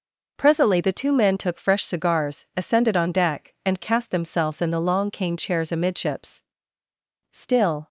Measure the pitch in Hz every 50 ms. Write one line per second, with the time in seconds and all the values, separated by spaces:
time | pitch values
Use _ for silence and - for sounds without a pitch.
0 | _ _ _ _ _ _ _ - - 285 302 - 277 214 190 180 170 190 185 -
1 | - 285 285 262 214 196 190 196 - 185 170 - - - 196 202 - - - 160
2 | - 175 170 160 151 143 143 - - _ _ 185 175 - - 226 240 233 196 180
3 | 170 175 165 190 180 165 147 - _ - _ _ _ 190 185 - - - 226 240
4 | - - - 170 170 - - 175 160 151 151 - 175 165 165 165 165 180 180 196
5 | 202 202 - - 190 175 170 170 - - 180 165 165 - 175 165 175 185 180 -
6 | - 160 139 - - - - - _ _ _ _ _ _ _ _ _ _ _ _
7 | _ _ _ _ _ _ - - - - 254 247 214 175 156 147 156 _